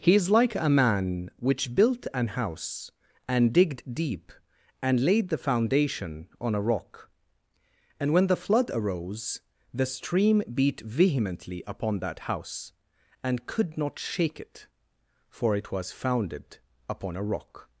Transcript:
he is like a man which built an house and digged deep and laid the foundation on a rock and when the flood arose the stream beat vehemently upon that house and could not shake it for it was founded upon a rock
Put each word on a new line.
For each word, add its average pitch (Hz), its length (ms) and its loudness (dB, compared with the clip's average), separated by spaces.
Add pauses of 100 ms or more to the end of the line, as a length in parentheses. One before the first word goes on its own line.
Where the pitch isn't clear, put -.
he 185 140 6
is 190 160 2
like 233 240 4
a 160 120 0
man 98 680 2
which 127 380 -2
built 240 360 4
an 123 180 0
house - 600 -6 (380)
and 123 260 2
digged 156 300 2 (100)
deep 131 380 -4 (500)
and 131 240 2
laid 190 240 2
the 156 80 0
foundation 117 880 0 (140)
on 117 140 0
a 104 60 0
rock - 500 -4 (880)
and 143 120 0
when 180 140 4
the 185 100 4
flood 233 380 0
arose 101 680 -4 (300)
the 131 140 0
stream 208 560 2 (100)
beat 135 300 0
vehemently 110 840 0
upon 104 320 -2
that 87 220 -6
house - 520 -8 (500)
and 127 220 -2
could 175 320 -2
not 147 220 -4
shake - 400 -4
it - 260 -16 (640)
for 110 260 0
it 101 160 -6
was 92 200 -6
founded 110 680 -4 (320)
upon 95 260 -6
a 90 60 -4
rock - 480 -6 (100)